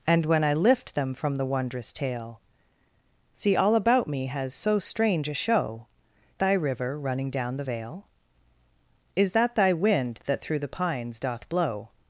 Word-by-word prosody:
And 165 -1 +4
when 160 0 +3
I 150 -1 +3
lift 240 - +2
them 135 -2 -1
from 140 +1 -3
the 135 - -1
wondrous 125 -3 -1
tale, 120 -5 -4 0.9
See, 200 -2 +2
all 205 +5 +4
about 235 +3 +3
me 135 -3 -3
has 130 0 -3
so 210 +5 +4
strange 195 -6 +1
a - - -5
show! 135 - 0 0.5
Thy 190 0 +3
river 135 -5 -2
running 135 -1 -3
down 130 -1 -4
the 145 - -5
vale? 130 - -7 1.1
Is 195 -1 +4
that 235 +3 +2
thy 190 -4 +5
wind 160 - +1
that 140 - -1
through 155 -2 -3
the 145 - -5
pines 125 -9 -4
doth 120 -1 -5
blow? 130 - -2
145 Hz, 170 wpm, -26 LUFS, 130-190 Hz, 1.1 s, thy